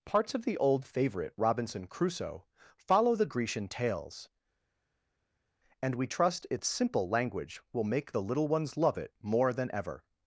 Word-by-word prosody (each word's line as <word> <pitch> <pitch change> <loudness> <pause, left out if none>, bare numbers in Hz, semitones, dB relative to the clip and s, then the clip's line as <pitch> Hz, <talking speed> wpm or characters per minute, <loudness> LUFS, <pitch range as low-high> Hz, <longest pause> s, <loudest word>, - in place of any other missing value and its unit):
Parts 215 +1 +2
of 260 -4 -3
the - - 0
old 135 -1 +4
favorite 130 +1 -1
"Robinson 115 -3 0
Crusoe" 175 - -3 0.3
follow 225 +5 +5
the 215 -2 +3
Grecian 115 -3 -2
tales, 120 +4 -4 1.5
and 130 -1 0
we 130 +1 -1
trust 175 +5 +1
its - - -2
simple 245 -1 +1
language 120 +2 -2
will 115 -3 -1
make 135 +7 -1
the - - 0
little 145 +9 0
ones 155 -2 0
love 155 -5 +4
it - - -8
more 120 +4 +3
than 125 0 -2
ever. 100 - -6
130 Hz, 160 wpm, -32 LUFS, 115-175 Hz, 1.5 s, follow